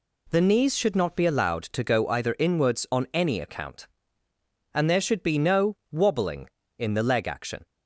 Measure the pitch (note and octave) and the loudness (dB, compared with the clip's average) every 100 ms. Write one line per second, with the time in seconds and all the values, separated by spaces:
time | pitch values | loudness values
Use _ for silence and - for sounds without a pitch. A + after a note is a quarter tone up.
0 | _ _ - E3 F#3 G#3+ C4+ - A3 F#3+ | _ _ -2 2 4 4 2 0 -2 0
1 | F3 - E3+ C#3 F2+ E2+ - - B2 A2+ | 0 0 0 2 0 -2 -6 -6 0 0
2 | A2 A#2+ A#2 - E3 E3+ C3 A#2 - B2+ | 2 -2 -2 0 0 2 0 0 -2 -2
3 | B2+ E3 F3 G2 D2 - D2 - - _ | -2 -2 -2 -2 -6 -10 -12 -14 -20 _
4 | _ _ _ _ _ _ _ D3 D#3 F3+ | _ _ _ _ _ _ _ -2 2 0
5 | - A3 E3+ D3+ D#3 G3 G3+ G3+ _ D3+ | 0 -2 0 0 2 2 0 -2 _ 0
6 | G3+ C3+ F2+ C#2+ C2 _ _ - A2+ G#2 | 2 2 -4 -4 -12 _ _ -6 -2 0
7 | A#2 B2 F2 C#2+ - - - _ | 2 0 -2 -8 -12 -14 -16 _